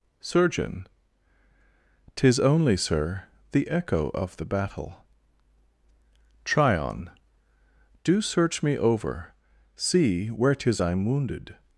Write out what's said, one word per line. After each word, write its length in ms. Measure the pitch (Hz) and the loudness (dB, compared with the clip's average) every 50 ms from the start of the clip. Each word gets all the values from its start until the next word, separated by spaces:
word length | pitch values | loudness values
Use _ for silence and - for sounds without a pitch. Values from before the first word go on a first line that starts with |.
| _ _ _ _ | _ _ _ _
Surgeon 680 | - - - 175 180 170 - - - - - 92 90 - _ _ _ _ _ _ _ _ _ _ _ _ _ _ _ _ _ _ _ _ _ _ _ - _ | -14 -2 2 2 2 2 0 -2 -6 -6 -8 -12 -12 -16 _ _ _ _ _ _ _ _ _ _ _ _ _ _ _ _ _ _ _ _ _ _ _ -20 _
'Tis 240 | - - 131 123 - | 4 4 4 4 6
only, 380 | 120 135 151 165 160 135 98 | 2 2 2 4 2 2 2
sir, 460 | 87 - - 82 76 76 82 92 95 - _ _ _ _ _ | 0 0 -2 -2 -2 -2 -2 -6 -8 -12 _ _ _ _ _
the 160 | - 139 - - | -2 -2 0 0
echo 400 | 156 175 175 - 98 82 76 - - | -4 -4 -2 -2 -2 -2 -2 -2 -4
of 240 | - 95 90 - | -6 -6 -6 -8
the 80 | - 82 | -12 -8
battle. 600 | - 98 98 98 98 - - 76 - 90 - _ _ _ _ _ _ _ _ _ _ _ _ _ _ _ _ _ _ _ _ _ _ _ _ _ _ _ _ _ | -4 -4 -4 -4 -6 -8 -10 -12 -12 -14 -18 _ _ _ _ _ _ _ _ _ _ _ _ _ _ _ _ _ _ _ _ _ _ _ _ _ _ _ _ _
Tryon 680 | - - 156 147 127 101 80 71 60 50 - 85 - - _ _ _ _ _ _ _ _ _ _ _ _ _ _ _ _ _ _ | 0 2 4 4 4 4 2 0 -4 -6 -8 -10 -14 -16 _ _ _ _ _ _ _ _ _ _ _ _ _ _ _ _ _ _
Do 180 | - 180 214 | 0 0 2
search 420 | 208 - - 175 170 165 - - - | 0 -2 0 0 0 0 0 -2 -2
me 140 | 147 143 | -2 0
over, 560 | - 90 117 117 107 - 71 60 82 82 - _ _ _ _ _ _ _ _ _ | 2 2 2 2 2 -2 -6 -6 -6 -12 -16 _ _ _ _ _ _ _ _ _
see 540 | - - - - 180 165 113 90 87 101 110 | -6 -4 2 2 4 4 4 2 0 -2 -4
where 260 | 117 - 117 139 139 | -2 0 2 2 2
'tis 260 | - - 127 110 101 | 2 0 0 2 2
I'm 260 | 90 85 87 95 98 | 0 0 0 0 0
wounded. 520 | 110 131 143 139 104 - - - - - _ _ _ _ | 0 0 0 -2 -4 -6 -10 -12 -16 -20 _ _ _ _